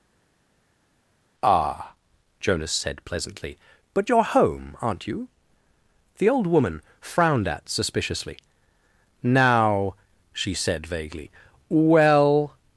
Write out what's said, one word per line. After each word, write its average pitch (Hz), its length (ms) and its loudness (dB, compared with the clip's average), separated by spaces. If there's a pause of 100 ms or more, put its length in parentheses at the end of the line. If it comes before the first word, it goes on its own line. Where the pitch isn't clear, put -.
(1400)
"Ah," 82 500 0 (460)
Jonas 80 320 -2
said - 320 -6
pleasantly. - 560 -10 (340)
"But 202 160 -2
you're 226 140 4
home, 71 580 0
aren't 104 240 -4
you?" 220 220 -8 (920)
The 160 100 2
old 247 200 0
woman 120 340 2 (180)
frowned 151 460 0
at - 240 -6
suspiciously. - 720 -6 (840)
"Now," 113 720 2 (400)
she 87 220 -4
said 80 320 -4
vaguely. 80 420 -10 (400)
"Well." 151 880 4 (180)